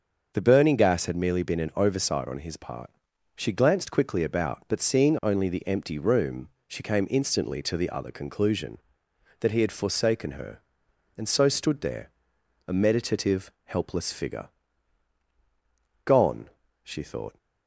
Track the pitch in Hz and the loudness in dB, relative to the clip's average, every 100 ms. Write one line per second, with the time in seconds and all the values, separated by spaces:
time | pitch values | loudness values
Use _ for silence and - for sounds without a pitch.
0 | _ _ _ - 101 135 156 127 98 87 | _ _ _ 0 6 8 6 6 4 4
1 | - 85 90 90 82 85 80 - 101 95 | 0 0 0 0 0 -2 -2 2 0 2
2 | - 73 62 67 82 76 - 60 58 _ | -2 -2 -4 -8 -10 -12 -12 -12 -14 _
3 | _ _ _ - - 95 131 185 - - | _ _ _ -6 -6 2 2 2 0 -2
4 | - 95 78 87 78 - _ 107 - 131 | 0 -2 -2 -2 -4 -6 _ -2 2 4
5 | 143 156 107 98 95 87 - 98 - 76 | 4 2 0 0 0 -2 -2 -4 -4 -2
6 | 80 120 73 64 64 _ _ - - 104 | 2 2 0 -6 -12 _ _ -12 -2 -2
7 | 98 131 139 110 58 69 - 85 87 - | 0 0 0 -2 -2 -6 -4 -4 -4 -4
8 | - - 71 - 104 107 60 58 _ _ | -10 -10 -10 0 0 0 -6 -14 _ _
9 | _ _ _ _ 113 113 107 - 98 - | _ _ _ _ -2 2 0 0 -4 0
10 | 113 - 78 67 53 53 _ _ _ _ | 0 0 -6 -10 -12 -14 _ _ _ _
11 | _ - 110 - 139 - - 143 73 57 | _ -8 -2 2 2 2 0 -2 -4 -6
12 | - _ _ _ _ _ - 92 107 117 | -12 _ _ _ _ _ -4 2 4 2
13 | - 107 101 95 - _ _ 90 - 90 | 0 -2 0 0 -4 _ _ -4 -2 -4
14 | - - 67 53 - _ _ _ _ _ | -6 -6 -8 -8 -14 _ _ _ _ _
15 | _ _ _ _ _ _ _ _ _ _ | _ _ _ _ _ _ _ _ _ _
16 | - 135 85 57 57 _ _ _ - - | 4 4 4 0 -14 _ _ _ -12 -10
17 | 71 58 53 _ _ _ | -8 -10 -10 _ _ _